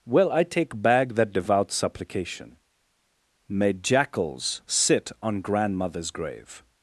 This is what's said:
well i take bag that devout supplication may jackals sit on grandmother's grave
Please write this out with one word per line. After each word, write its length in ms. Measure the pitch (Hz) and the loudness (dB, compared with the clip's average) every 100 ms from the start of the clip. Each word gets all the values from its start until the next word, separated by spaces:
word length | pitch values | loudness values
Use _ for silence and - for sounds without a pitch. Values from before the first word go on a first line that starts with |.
well 260 | - 139 190 | 4 2 4
i 120 | 147 | 2
take 380 | 170 175 156 113 | 0 -2 -4 0
bag 320 | 113 123 131 | 4 4 2
that 160 | 110 110 | 0 0
devout 400 | 95 92 101 101 | 0 2 2 2
supplication 840 | - 92 - 92 101 87 - 57 - _ _ _ _ _ _ _ _ _ | -2 -4 -6 -8 -8 -8 -10 -16 -20 _ _ _ _ _ _ _ _ _
may 260 | 101 101 | 0 2
jackals 880 | 92 90 127 143 - 82 64 - - | 0 2 2 2 -2 -4 -4 -8 -8
sit 460 | - - - 131 - - | -6 -2 2 2 0 -8
on 200 | 110 101 | -4 -4
grandmother's 720 | 90 104 107 95 92 85 82 | -2 -2 0 -2 -4 -6 -10
grave 520 | - 80 55 55 - _ _ | -8 -8 -10 -18 -20 _ _